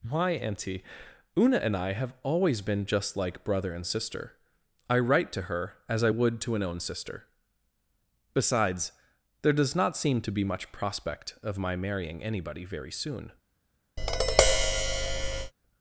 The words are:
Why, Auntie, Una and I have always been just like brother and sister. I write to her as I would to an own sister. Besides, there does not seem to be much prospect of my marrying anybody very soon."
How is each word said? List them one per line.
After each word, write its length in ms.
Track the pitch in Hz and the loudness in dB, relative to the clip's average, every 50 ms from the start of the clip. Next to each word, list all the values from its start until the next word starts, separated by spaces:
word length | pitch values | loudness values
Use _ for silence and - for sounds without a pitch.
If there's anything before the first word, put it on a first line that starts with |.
| - 113 | -6 -4
Why, 220 | 135 160 175 185 | -2 0 0 0
Auntie, 520 | 175 123 113 110 104 - - 98 95 90 - - - - - - - - _ _ _ | 0 0 -2 -4 -4 -4 -4 -6 -6 -6 -8 -12 -18 -18 -18 -20 -20 -20 _ _ _
Una 200 | - 226 262 262 | 6 6 6 6
and 200 | 208 - 113 101 | 4 2 2 0
I 140 | 90 90 95 | 0 0 -2
have 240 | 98 110 135 123 - _ - | -2 -2 -4 -6 -6 _ -4
always 400 | 131 156 175 190 175 127 110 92 | 0 2 2 4 2 2 0 0
been 240 | 107 104 101 98 | -2 0 0 0
just 280 | - 104 101 - - - | 0 0 0 0 -2 -4
like 280 | 98 92 92 - - _ | -2 -2 -2 -4 -6 _
brother 280 | - 98 95 90 92 | 0 0 0 0 -2
and 140 | 85 87 90 | -4 -6 -6
sister. 520 | - - - - - - - - - - _ _ _ _ _ _ _ _ _ _ - | -4 -4 -4 -4 -4 -8 -10 -10 -12 -16 _ _ _ _ _ _ _ _ _ _ 0
I 80 | 123 | 2
write 340 | 123 123 120 139 170 180 - - | 2 4 4 4 4 2 0 -6
to 100 | 104 90 | -8 -4
her 320 | - 87 87 87 90 - _ _ | -2 -4 -4 -4 -6 -8 _ _
as 160 | - 117 110 117 | -2 0 4 4
I 60 | |
would 340 | 110 107 117 120 117 117 110 | 4 4 4 2 2 2 0
to 120 | - 123 113 | -4 -2 -2
an 80 | 104 | 0
own 160 | 98 90 87 87 | -2 -2 -4 -6
sister. 480 | - - 85 - - - - - - _ _ _ _ _ _ _ _ _ _ _ _ _ _ _ _ _ _ _ _ _ | -6 -8 -8 -8 -10 -10 -12 -12 -14 _ _ _ _ _ _ _ _ _ _ _ _ _ _ _ _ _ _ _ _ _
Besides, 600 | _ 135 123 - 127 113 107 95 92 87 - - _ _ _ _ _ _ _ _ _ _ | _ 0 2 2 2 2 2 2 0 -2 -6 -8 _ _ _ _ _ _ _ _ _ _
there 100 | - 151 | 2 2
does 220 | 147 147 143 131 - | 4 4 2 2 2
not 220 | 175 190 196 - | 0 0 0 -2
seem 240 | - - 185 131 117 | 0 0 2 2 2
to 120 | - - | 0 0
be 120 | 98 104 98 | 0 0 0
much 260 | 98 107 - - - | 0 -2 -4 -6 -14
prospect 680 | - - 101 101 - - - 85 73 - - - - - | -8 -4 -4 -4 -4 -4 -6 -6 -8 -6 -12 -16 -16 -8
of 160 | - 110 98 98 | -8 -6 -4 -2
my 160 | 95 90 92 | -2 -2 -2
marrying 480 | 90 92 101 101 98 87 78 82 82 | -2 -2 -2 -2 -2 -4 -6 -8 -8
anybody 420 | - 110 113 95 80 78 71 - 90 | -6 -4 -4 -4 -4 -6 -8 -10 -8
very 280 | 95 95 76 67 69 | -8 -8 -8 -8 -8
soon." 400 | - - - 156 127 - 80 - - _ _ _ _ _ _ _ _ _ _ _ _ - - - - - - - - - - - - - - - - - - - - - - - - - - - - - - - _ _ _ _ _ _ | -8 -8 -8 -6 -6 -8 -10 -12 -16 _ _ _ _ _ _ _ _ _ _ _ _ -4 -4 -2 0 0 2 4 6 8 8 8 6 4 4 2 2 0 0 0 0 0 0 -2 -2 -2 -2 -2 -2 -4 -6 -8 _ _ _ _ _ _